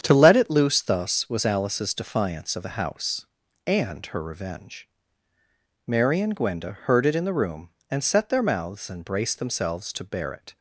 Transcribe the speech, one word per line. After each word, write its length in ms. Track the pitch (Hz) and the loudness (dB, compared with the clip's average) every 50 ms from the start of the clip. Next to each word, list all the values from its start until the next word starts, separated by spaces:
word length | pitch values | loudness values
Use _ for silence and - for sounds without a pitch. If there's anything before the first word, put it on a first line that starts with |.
| - | 6
To 120 | - 147 | 6 8
let 200 | 139 147 165 196 | 10 10 10 10
it 140 | 254 240 - | 8 4 4
loose 320 | 156 147 143 139 - - | 4 4 4 4 2 -2
thus 480 | - - 101 90 87 - - - - - | 0 0 0 0 0 -2 -4 -4 -4 -2
was 160 | 117 107 - | -4 0 0
Alice's 480 | 113 101 98 98 101 - - 107 98 - | 2 2 2 0 -2 -4 -4 -4 -6 -6
defiance 600 | - 113 - - 117 104 92 85 78 - - - | -8 -10 -4 -2 -2 -2 0 -4 -6 -8 -8 -8
of 100 | 90 | -8
the 160 | 87 87 - | -8 -8 -6
house 480 | - 92 73 - - - - - - - _ _ _ _ _ _ _ _ | -4 -4 -4 -6 -8 -8 -8 -8 -8 -12 _ _ _ _ _ _ _ _
and 400 | - 190 214 135 95 80 76 - | -2 0 0 0 -4 -6 -10 -12
her 160 | - - 85 | -8 -6 -6
revenge. 640 | 78 80 80 82 95 95 85 - - - - - - _ _ _ _ _ _ _ _ _ _ _ _ _ _ _ _ _ _ _ _ | -6 -6 -8 -8 -8 -8 -8 -10 -14 -18 -18 -20 -20 _ _ _ _ _ _ _ _ _ _ _ _ _ _ _ _ _ _ _ _
Mary 340 | - 117 117 120 131 156 185 | -2 0 2 2 2 2 0
and 140 | 208 214 208 | -2 -4 -2
Gwenda 380 | - 120 101 87 85 82 87 | -2 -2 -2 -2 -4 -8 -10
heard 340 | 95 - - - 127 123 123 | -12 -8 0 2 2 4 4
it 80 | 151 151 | 2 0
in 100 | 165 175 | 0 -4
the 80 | 196 | -2
room, 380 | 185 156 107 87 78 78 87 - _ _ _ _ | -2 -2 -2 -2 -4 -10 -14 -18 _ _ _ _
and 140 | 139 139 | -6 -4
set 260 | - - - 208 220 _ | -2 2 0 0 0 _
their 140 | 269 262 | -2 0
mouths 480 | 233 165 117 90 85 87 101 104 - - | 0 0 0 -2 -4 -6 -8 -10 -12 -12
and 140 | 95 87 80 | -10 -10 -6
braced 340 | - 95 101 117 - - - | -4 -2 -2 -2 -2 -4 -6
themselves 540 | 131 123 - - - 85 85 90 104 - | -6 -6 -4 -4 -4 -4 -4 -6 -8 -12
to 100 | - - | -12 -12
bear 300 | 95 101 - 92 80 69 | -10 -8 -6 -6 -6 -6
it. 220 | 64 - _ - - _ | -8 -10 _ -20 -20 _